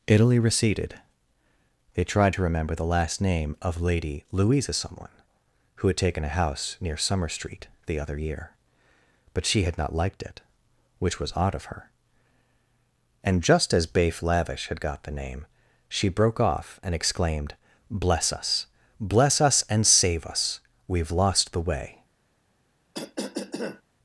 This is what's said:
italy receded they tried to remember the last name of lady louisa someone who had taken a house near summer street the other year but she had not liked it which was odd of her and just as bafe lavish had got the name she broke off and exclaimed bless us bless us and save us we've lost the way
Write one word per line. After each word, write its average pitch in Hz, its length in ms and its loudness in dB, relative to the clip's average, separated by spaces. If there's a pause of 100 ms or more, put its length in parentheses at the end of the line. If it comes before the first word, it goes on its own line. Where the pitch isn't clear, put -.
italy 117 320 6
receded 110 560 0 (960)
they 90 100 -2
tried 101 300 4
to - 80 -4
remember 82 340 0
the 80 100 -4
last 85 360 0
name 85 400 0
of 85 200 -4
lady 80 500 -2
louisa 110 420 2
someone - 380 -8 (640)
who - 140 0
had 90 80 0
taken 85 260 0
a 76 140 -4
house 78 420 -2
near 78 180 -4
summer 95 300 -2
street - 400 -10 (200)
the 78 120 -4
other 73 180 -6
year 76 340 -6 (840)
but - 120 -2
she 107 180 2
had 85 140 -2
not 78 180 -4
liked 87 280 -2
it - 180 -14 (580)
which - 200 -2
was 73 160 -6
odd 92 180 0
of 62 120 -10
her - 240 -14 (1400)
and 92 180 2
just - 300 4
as 85 140 2
bafe 85 360 0
lavish 85 460 -2
had 78 100 -6
got 73 240 -6
the 76 80 -12
name 69 360 -10 (420)
she - 200 -2
broke 110 300 2
off - 420 -2
and 87 140 -4
exclaimed 78 600 -2 (360)
bless 90 400 0
us - 360 -4 (340)
bless 113 400 4
us 143 280 4
and 107 160 2
save 85 400 4
us - 360 -6 (260)
we've 85 240 0
lost 92 400 2
the - 100 -2
way 82 380 -4 (2000)